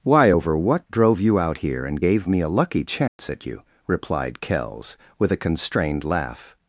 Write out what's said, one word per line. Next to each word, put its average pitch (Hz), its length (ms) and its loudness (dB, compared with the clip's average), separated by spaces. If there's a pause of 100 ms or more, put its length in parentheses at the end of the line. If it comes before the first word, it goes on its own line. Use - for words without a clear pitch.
"Why, 131 280 6
over 82 280 2
what 120 340 -2
drove 113 280 4
you 104 200 2
out 80 180 -2
here 65 280 -4
and 71 160 -4
gave 90 300 2
me 92 140 2
a 78 80 -2
lucky 101 340 -2
chance - 460 -6
at - 160 -10
you," 58 160 -10 (260)
replied 69 540 -4
Kells, 57 560 -6 (220)
with 95 120 2
a 92 60 2
constrained 78 680 -2
laugh. 73 540 -6 (120)